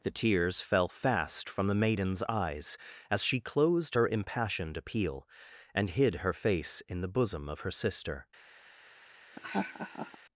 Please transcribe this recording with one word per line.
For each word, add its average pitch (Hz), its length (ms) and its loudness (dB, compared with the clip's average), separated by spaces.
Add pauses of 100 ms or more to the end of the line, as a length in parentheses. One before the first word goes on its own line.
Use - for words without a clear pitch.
'The - 80 0
tears 90 500 4
fell 92 260 4
fast 104 600 0
from 98 200 -2
the 101 80 2
maiden's 98 520 2
eyes 85 500 -2 (340)
as 101 120 2
she 127 180 2
closed 165 560 2
her 117 160 4
impassioned 101 680 -2
appeal, 80 520 -4 (460)
and 98 160 0
hid 104 260 2
her 92 160 0
face - 560 0
in 90 120 -4
the 92 80 -4
bosom 90 400 -2
of 76 120 -6
her 95 100 -4
sister. 82 560 -2 (2000)